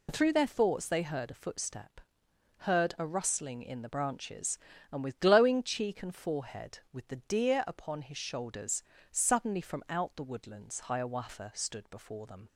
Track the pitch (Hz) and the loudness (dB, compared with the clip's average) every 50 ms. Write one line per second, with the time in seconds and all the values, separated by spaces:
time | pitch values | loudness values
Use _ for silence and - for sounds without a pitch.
0 | _ - - - 311 320 311 311 294 - - - 226 190 147 - - - 170 165 | _ -8 2 4 4 6 6 6 4 4 4 4 4 4 4 0 0 0 0 0
1 | 175 147 160 135 120 - - - - - - - - - - 104 101 - _ - | 0 0 -2 -4 -4 -6 -10 -8 -8 -6 -4 -4 -6 -6 -6 -10 -14 -14 _ -20
2 | - _ _ _ _ _ _ _ _ _ _ _ - 202 185 175 170 170 - - | -20 _ _ _ _ _ _ _ _ _ _ _ 0 4 4 4 4 4 0 -4
3 | 165 151 165 190 185 - - - 156 135 123 120 - - 131 123 117 117 - 143 | -6 -2 -2 0 0 0 -2 -2 -4 -6 -8 -8 -8 -8 -8 -8 -8 -4 -2 -2
4 | 143 139 139 143 - - - - - - - - - - - - - _ - 139 | -2 -2 -4 -6 -10 -12 -10 -6 -6 -6 -6 -6 -10 -20 -20 -20 -16 _ -6 -4
5 | 135 135 135 _ - 185 202 220 233 254 254 254 240 - - - 214 208 196 - | -4 -4 -2 _ 6 8 10 10 10 8 6 2 0 -2 -4 -2 -2 -4 -4 -6
6 | - 180 180 - - 175 156 143 123 - - - 117 - - - _ _ - 127 | -10 -10 -10 -6 -4 -2 -2 -2 -4 -6 -10 -10 -10 -10 -12 -18 _ _ -14 -14
7 | - - 135 127 - _ 202 220 240 254 262 277 - - 165 - - - 151 151 | -10 -10 -12 -12 -4 _ 0 2 4 4 2 2 0 -4 -8 -8 -8 -6 -6 -6
8 | 135 127 147 - - - - 127 120 117 107 104 107 98 - - - _ - - | -8 -10 -10 -8 -8 -6 -4 -6 -6 -6 -8 -8 -4 -4 -4 -4 -6 _ -20 -20
9 | - _ - - - - 247 233 - 226 202 185 - - - 143 - - 170 175 | -20 _ -2 0 4 4 4 4 4 0 -2 -2 -2 -4 -6 -6 -6 -4 -2 -2
10 | 180 - _ - 143 131 127 113 - 110 104 104 104 110 - - - - 123 127 | -2 -2 _ -10 -6 -6 -6 -8 -8 -10 -14 -14 -12 -10 -10 -10 -4 -2 0 0
11 | 123 123 123 123 117 - - - 101 104 - - - - - 107 101 _ - 95 | 0 -2 -4 -6 -6 -8 -12 -12 -12 -10 -6 -6 -6 -4 -6 -8 -12 _ -16 -16
12 | - - 110 107 107 107 95 92 107 - _ | -12 -12 -10 -10 -10 -12 -14 -16 -16 -18 _